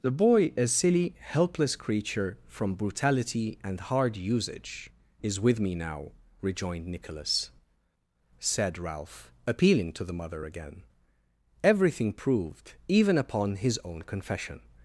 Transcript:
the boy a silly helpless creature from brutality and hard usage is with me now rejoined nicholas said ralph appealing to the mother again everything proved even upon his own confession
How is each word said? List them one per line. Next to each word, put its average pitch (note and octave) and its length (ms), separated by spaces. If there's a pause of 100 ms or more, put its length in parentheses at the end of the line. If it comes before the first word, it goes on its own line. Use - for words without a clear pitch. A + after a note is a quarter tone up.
the B2+ 80
boy G3+ 460
a B2 80
silly F3 540
helpless D#3+ 560
creature G#2 720
from G2 260
brutality A2+ 880
and F#2+ 180
hard B2+ 360
usage G2+ 720 (320)
is G2 180
with A#2 200
me F#2+ 160
now D#2+ 360 (300)
rejoined F2+ 460
nicholas E2+ 640 (880)
said F#2 360
ralph D#2+ 560 (140)
appealing A#2+ 460
to - 120
the F2 140
mother E2 260
again D#2+ 380 (840)
everything F3+ 500
proved G2 600 (160)
even G3+ 260
upon G2+ 420
his A#2 260
own E2 180
confession - 600 (240)